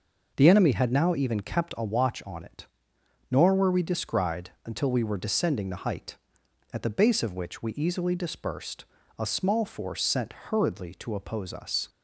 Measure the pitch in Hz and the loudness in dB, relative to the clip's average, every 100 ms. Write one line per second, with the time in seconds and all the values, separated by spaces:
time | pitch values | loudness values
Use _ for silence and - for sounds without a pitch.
0 | _ _ _ - 147 208 175 98 123 131 | _ _ _ 6 8 8 6 4 2 2
1 | 170 143 131 110 - - 165 - 110 110 | 2 0 0 -2 0 -2 -2 -6 -2 0
2 | 127 - - 87 82 - - _ _ _ | 0 -2 -10 -10 -12 -18 -20 _ _ _
3 | _ _ _ 127 180 190 190 185 170 175 | _ _ _ 4 6 4 2 2 0 -4
4 | - 107 87 85 90 _ - 110 139 123 | -2 0 0 -4 -8 _ -10 -2 2 2
5 | 107 101 - - 170 123 95 92 120 92 | 0 -2 -2 -2 0 0 -2 -4 -4 -4
6 | - - _ _ _ _ _ 117 117 107 | -8 -20 _ _ _ _ _ -4 -2 2
7 | 226 220 110 90 87 - 113 123 160 175 | 2 4 -2 -4 -6 -4 -6 -2 -2 0
8 | 180 180 175 - - 80 - - - _ | -2 -2 -4 -4 -6 -6 -10 -14 -18 _
9 | _ - 110 - 185 226 214 - 92 85 | _ -6 -4 -2 0 0 -2 -4 -6 -4
10 | - 135 113 - - 220 147 90 87 82 | -2 -2 -4 -10 -2 0 0 -2 -10 -8
11 | - 104 - 110 92 92 - - - _ | -6 -6 -4 -6 -6 -10 -6 -6 -6 _